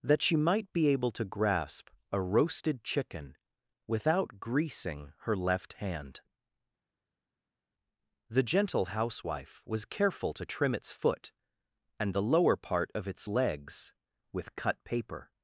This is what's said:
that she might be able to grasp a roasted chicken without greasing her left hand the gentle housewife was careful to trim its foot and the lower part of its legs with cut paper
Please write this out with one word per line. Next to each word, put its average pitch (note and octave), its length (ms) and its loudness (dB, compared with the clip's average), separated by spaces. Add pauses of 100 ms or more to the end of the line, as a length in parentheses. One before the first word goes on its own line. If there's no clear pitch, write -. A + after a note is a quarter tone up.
that C#3+ 180 4
she - 140 2
might F3 380 2
be D#3+ 140 4
able B2+ 240 4
to A2+ 140 -2
grasp F#2+ 640 0 (220)
a G2+ 100 2
roasted B2 640 2
chicken D2+ 540 -6 (500)
without C3 520 0
greasing F#2+ 840 -2
her A2 140 0
left F#2 380 0
hand D#2 480 -6 (2000)
the B2 140 2
gentle D3 420 0
housewife F2 800 -4
was G#2+ 180 -2
careful - 500 0
to F#2 120 -6
trim C3+ 280 -2
its - 160 -4
foot - 440 -2 (680)
and G2+ 140 0
the G2 80 2
lower C3+ 340 4
part F2 400 0
of G2 100 -4
its F#2+ 220 -6
legs G2+ 680 -2 (380)
with F2+ 220 -6
cut - 300 -2
paper - 480 -6 (120)